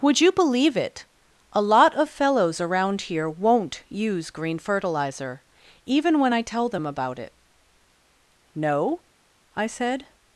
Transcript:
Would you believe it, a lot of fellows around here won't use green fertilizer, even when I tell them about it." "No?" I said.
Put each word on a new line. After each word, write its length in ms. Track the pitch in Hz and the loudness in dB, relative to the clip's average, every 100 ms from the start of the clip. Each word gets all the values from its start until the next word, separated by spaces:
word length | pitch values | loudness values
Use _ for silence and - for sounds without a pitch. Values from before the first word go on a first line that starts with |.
Would 180 | 285 277 | 4 4
you 120 | 339 | 4
believe 440 | 370 330 247 302 | 4 2 2 2
it, 300 | 226 127 - - _ _ _ _ | 0 -4 -8 -20 _ _ _ _
a 80 | 208 | -2
lot 340 | 208 220 311 | 4 6 6
of 140 | - 294 | 4 -4
fellows 500 | - 277 269 170 165 | 0 0 2 0 0
around 420 | 175 185 196 196 | -2 0 0 -4
here 280 | - 165 160 | -4 -4 -4
won't 540 | 160 214 233 175 - - | 0 4 4 2 -10 -12
use 440 | 196 220 185 160 | -6 -2 -4 -6
green 260 | - 160 160 | -8 -6 -6
fertilizer, 840 | - 196 190 156 139 - 135 127 _ _ - _ | -2 -2 -2 -2 -4 -6 -10 -12 _ _ -20 _
even 340 | - 277 330 311 | -2 0 2 2
when 140 | 262 | 2
I 100 | 233 | 0
tell 280 | 226 233 240 | -2 -4 -4
them 160 | 190 151 | -4 -6
about 340 | 143 127 123 | -6 -6 -8
it." 140 | 117 _ _ _ _ _ _ _ _ _ _ _ _ 156 | -14 _ _ _ _ _ _ _ _ _ _ _ _ -4
"No?" 460 | 151 143 190 349 _ _ _ _ _ | -2 0 -2 -4 _ _ _ _ _
I 120 | - 220 | -8 -8
said. 400 | - 247 262 277 _ _ | -4 -6 -6 -10 _ _